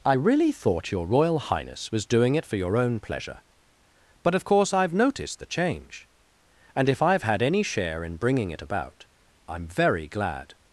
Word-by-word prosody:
"I 135 - +4
really 285 - +4
thought 285 - -2
your 90 -4 -2
Royal 155 - +3
Highness 65 - -5
was 110 -2 -2
doing 120 +4 +3
it 160 - 0
for - - -6
your 95 +2 -1
own 120 -2 +1
pleasure. - - -9 0.8
But 175 - +3
of 190 - 0
course 200 -1 +4
I've 185 -2 +2
noticed 245 +8 0
the - - -14
change, - - -4 0.7
and 135 0 +2
if 135 +3 +2
I've 185 +2 +4
had 110 +1 +1
any 190 +12 +3
share 85 - -3
in 85 0 -9
bringing 120 +1 0
it 75 - -10
about, - - -7 0.4
I'm 85 0 -9
very 85 - +1
glad." - - -6
130 Hz, 185 wpm, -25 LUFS, -, 0.8 s, I